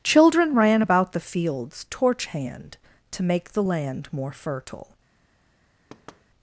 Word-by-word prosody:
Children 320 -2 +6
ran 220 -1 +5
about 185 -3 +3
the 170 - -4
fields, 160 -8 -6
torch 250 -2 0
hand, 135 -7 -10 0.3
to 190 - -6
make 175 -1 -2
the 210 - 0
land 150 -8 -4
more 140 -2 -7
fertile." 135 -2 -11
180 Hz, 120 wpm, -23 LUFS, 145-220 Hz, 0.3 s, Children